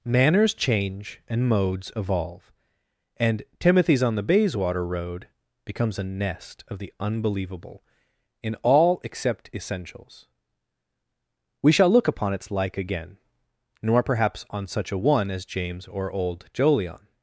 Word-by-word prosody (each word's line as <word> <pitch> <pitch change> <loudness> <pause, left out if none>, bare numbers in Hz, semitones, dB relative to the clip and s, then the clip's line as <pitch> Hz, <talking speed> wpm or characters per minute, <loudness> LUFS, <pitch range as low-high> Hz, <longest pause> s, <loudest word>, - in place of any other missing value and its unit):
Manners 155 - +4
change 100 - -2
and 120 +2 0
modes 95 -4 0
evolve, 90 -4 -4 0.7
and 115 -2 +1 0.2
"Timothy's 175 -6 +5
on 120 -3 +2
the 105 - -2
Bayswater 100 - +2
Road" 90 0 -6 0.4
becomes 110 -4 -3
a - - -2
nest 95 -1 -6
of 100 - -8
the 100 -3 -10
unbelievable 100 -4 -4 0.6
in 110 0 -4
all 160 +8 +6
except - - -4
essentials; 90 -2 -10 1.3
we 150 +3 +7
shall 185 +1 +7
look 240 +4 +6
upon 100 -2 -1
its 95 - -7
like 95 -2 -3
again, 95 -1 -6 0.6
nor 115 +2 +3
perhaps 115 -5 0
on 100 -2 -6
such 100 - -5
a 95 - -2
one 120 -4 +3
as 95 0 -6
James 90 0 -6
or 95 -1 -5
Old 90 -2 -4
Jolyon. 135 - +1
100 Hz, 135 wpm, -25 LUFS, 95-125 Hz, 1.3 s, we